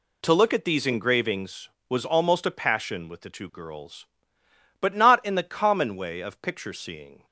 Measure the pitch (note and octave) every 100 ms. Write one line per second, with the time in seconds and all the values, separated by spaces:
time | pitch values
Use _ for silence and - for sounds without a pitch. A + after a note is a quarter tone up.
0 | _ _ - E3 A3+ A3+ - D3+ C3 A#2
1 | A#2+ B2 A2+ G2 F#2+ - - _ _ B2+
2 | A#2+ E3 F3 F3 F#3 - B2+ A2 - F#2+
3 | E2 E2+ G2+ - F#2 - E2 D2+ C#2+ -
4 | - _ _ _ _ _ _ _ F#3+ G3+
5 | A3+ B3 G3+ F#3+ F3 - G#3 G3+ B2+ F#2+
6 | F2+ F2 F#2+ - - - G#2+ F2 - D#2
7 | C#2+ C#2+ _